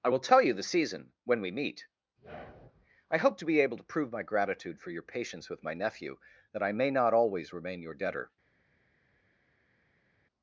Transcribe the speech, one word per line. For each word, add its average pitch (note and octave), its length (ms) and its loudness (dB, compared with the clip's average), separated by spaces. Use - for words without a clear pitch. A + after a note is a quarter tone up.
I B2 60 4
will B2+ 120 4
tell C4 220 8
you C#3 120 4
the G2 80 -4
season F#2+ 500 -2
when A#2+ 160 2
we F#2 100 -4
meet. B2 340 -6
I D#3+ 80 0
hope G#3 200 2
to F3 80 -12
be D#3 160 4
able B2+ 160 2
to G2 60 -20
prove D3 280 -4
my A2+ 100 -6
gratitude F#2+ 580 -2
for - 120 -12
your E2 100 -8
patience F#2+ 480 -10
with - 140 -10
my D#2 100 -6
nephew, E2 460 -6
that G#2+ 100 -6
I G2+ 120 0
may C3 180 0
not A#2+ 220 4
always G#2 400 2
remain F2 280 -8
your D#2+ 120 -10
debtor. D2+ 380 -6